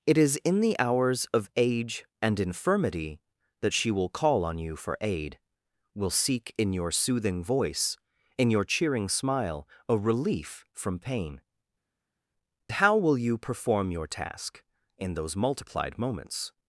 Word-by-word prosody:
It 155 0 +5
is 150 -2 +6
in 180 +6 +3
the 225 -1 +3
hours 125 0 +3
of 105 -4 +2
age 120 -1 +1 0.2
and 110 -2 +2
infirmity 90 - -1 0.4
that - - +1
she 115 - +3
will 95 -3 0
call 150 - +2
on 85 0 -4
you 80 -1 -7
for - - -6
aid, 80 -10 -4 0.6
will 100 -2 -2
seek 120 - +2
in 105 -4 +1
your 85 -2 -3
soothing 110 -5 +1
voice, - - +1 0.4
in 125 -2 +4
your 105 -3 +4
cheering 120 - +1
smile 120 - -1 0.2
a 115 - +4
relief 115 +4 -1
from 90 -3 -5
pain: 90 - -6 1.3
how 200 +2 +6
will 155 -9 +4
you 120 -1 0
perform 105 -5 -1
your 80 -2 -5
task - - -8 0.3
in 95 -2 -5
those 80 +1 -5
multiplied 125 +7 -3
moments? - - -4
110 Hz, 145 wpm, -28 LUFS, 90-130 Hz, 1.3 s, is